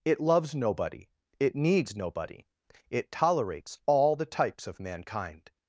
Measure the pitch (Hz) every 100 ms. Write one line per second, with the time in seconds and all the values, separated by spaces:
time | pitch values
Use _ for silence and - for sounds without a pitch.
0 | - 147 156 170 160 151 113 92 82 -
1 | - _ _ _ 135 139 156 190 127 104
2 | 87 82 82 - _ _ _ _ _ 120
3 | - - 160 170 101 78 - - - 143
4 | 147 151 156 - 123 - - - 92 87
5 | - 110 90 78 - _